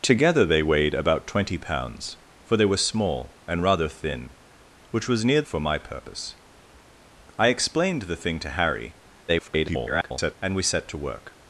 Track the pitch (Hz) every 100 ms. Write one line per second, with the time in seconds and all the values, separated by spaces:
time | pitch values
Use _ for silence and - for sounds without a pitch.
0 | - 120 156 165 90 78 76 76 76 67
1 | 78 78 - 101 98 85 - 73 62 57
2 | - - - - - 110 104 98 - 110
3 | 98 65 62 - - 85 92 92 78 -
4 | 78 65 62 - - - - - - 117
5 | - 117 117 147 - 80 76 73 - 67
6 | - - - - - - - - - -
7 | - - - - 113 120 - 156 185 165
8 | 90 82 87 80 76 90 82 57 57 -
9 | - - - 85 - 78 78 78 57 80
10 | - - 78 - 95 95 90 82 - 78
11 | 71 50 - -